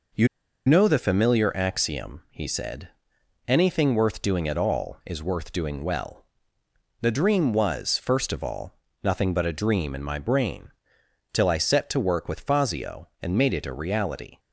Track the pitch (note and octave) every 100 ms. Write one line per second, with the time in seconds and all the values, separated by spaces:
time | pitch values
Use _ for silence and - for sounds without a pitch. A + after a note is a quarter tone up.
0 | _ - A2+ _ _ _ - E3 G#3 D3
1 | - F#2+ A#2 A#2+ G#2+ - F#2 - - C#2
2 | G1+ C2 _ - D2 - A1 A1+ F2 _
3 | _ _ _ _ - C#3 F#3 - D3 A2+
4 | A2 - G2+ F#2 D#2 D2 G2+ C2+ G1+ -
5 | - D#2 D#2+ F2+ - F2+ D#2 C#2+ D#2+ D#2
6 | G1+ - _ _ _ _ _ _ _ _
7 | A#2 A#2 F#3+ G3+ C#3+ G#2+ G2+ C2 - -
8 | - C3 - D2 C2+ G1+ G#1+ _ _ _
9 | G2+ F#2 F#2+ F2 E2+ D2 G#2+ G#2 D2 C2+
10 | C#2+ D2 C#2+ C3+ A2 G#1 - _ _ _
11 | _ _ _ - F#2+ E2 - C#3+ - C#3
12 | F#2 E2+ - D#2 - C#3+ C3+ D2+ G1+ E2+
13 | E2+ _ E2+ G2 C3+ F#2 - C2 E2 G#2+
14 | F#2 B1+ A1 - _